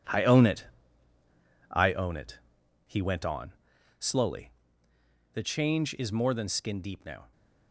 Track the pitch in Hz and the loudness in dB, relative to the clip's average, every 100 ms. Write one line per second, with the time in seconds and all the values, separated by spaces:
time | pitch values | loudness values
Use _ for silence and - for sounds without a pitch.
0 | - - 101 127 113 - - - _ _ | -2 0 6 8 8 4 -10 -20 _ _
1 | _ _ _ _ _ _ _ - 95 80 | _ _ _ _ _ _ _ 2 2 2
2 | 90 80 62 - _ _ _ _ _ 107 | -4 -6 -10 -20 _ _ _ _ _ -4
3 | 92 90 85 69 - - _ _ _ _ | -2 -2 -4 -6 -10 -18 _ _ _ _
4 | - 135 110 53 - _ _ _ _ _ | -4 -2 -2 -4 -14 _ _ _ _ _
5 | _ _ _ - 107 - 151 160 151 - | _ _ _ -10 -6 -2 0 0 -2 -4
6 | 117 110 127 117 101 - 113 101 95 92 | -4 0 0 -2 -4 -6 -6 -6 -8 -12
7 | - 57 - _ _ _ _ | -12 -16 -18 _ _ _ _